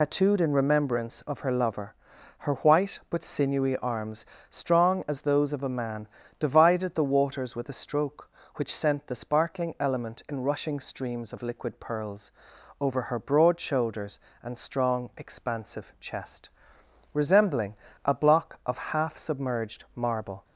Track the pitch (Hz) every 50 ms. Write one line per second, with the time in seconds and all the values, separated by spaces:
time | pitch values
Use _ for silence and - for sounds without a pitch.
0 | 156 - - - 190 202 208 185 170 151 143 139 135 143 151 151 147 131 123 117
1 | 117 117 - - - - 143 - - 135 127 123 123 113 110 110 101 101 - _
2 | _ - - - - - - _ - 151 139 - - 156 151 175 202 190 - -
3 | _ _ - 165 - - - - 143 135 139 139 135 135 131 - - 123 117 110
4 | 107 110 110 - - - - - - _ - - - - 175 170 175 180 190 190
5 | - - 147 135 - 147 143 143 147 139 147 131 139 131 127 123 117 113 110 107
6 | 107 - _ - - - _ _ - 135 127 156 160 175 180 175 185 175 - -
7 | 147 135 135 139 139 139 135 135 127 120 - 117 117 - 127 - - - - 147
8 | 151 135 - - - _ _ - - - _ - 143 - - - - 151 147 147
9 | _ - 131 - - _ 147 151 165 160 _ - 170 170 - _ - 139 131 123
10 | 120 113 113 - - - 147 135 127 139 147 - - 160 147 143 - - - -
11 | 135 123 120 120 117 - - 101 123 120 120 - - 117 107 _ - - 117 110
12 | 110 104 101 104 - - _ - - - - - - - - _ 143 135 123 131
13 | 113 - 123 117 - - 139 151 160 170 175 - - - 147 131 120 113 110 110
14 | 101 101 - - _ - - _ - 123 123 - - - - 139 127 127 127 123
15 | 123 120 _ - - - - - _ 120 117 113 - - - 110 - - _ _
16 | - - - 101 95 - - - - - _ _ - - - - _ _ _ _
17 | _ _ _ 147 147 143 180 208 214 190 147 123 104 98 107 _ - - - _
18 | _ - 139 143 151 151 151 165 - _ - _ _ - 127 - - - - 156
19 | 156 160 - - - - 147 131 135 131 123 117 113 107 - - - _ _ 120
20 | 120 120 117 113 107 104 95 95 _ _ _